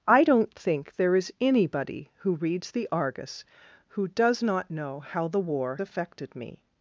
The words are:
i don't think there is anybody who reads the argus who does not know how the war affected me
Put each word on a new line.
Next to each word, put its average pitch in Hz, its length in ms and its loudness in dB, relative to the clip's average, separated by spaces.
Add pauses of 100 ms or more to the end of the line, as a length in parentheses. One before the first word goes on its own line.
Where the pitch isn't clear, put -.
i 247 160 8
don't 254 300 4
think 147 420 -4
there 185 200 2
is 185 240 0
anybody 185 680 0 (100)
who 185 160 0
reads 170 360 -4
the 240 200 -6
argus 139 520 -6 (460)
who 196 180 -4
does 233 340 2
not 190 300 -2
know 147 280 -6
how 165 280 -4
the 175 120 0
war 139 420 -2
affected 170 540 -8
me 120 280 -14 (180)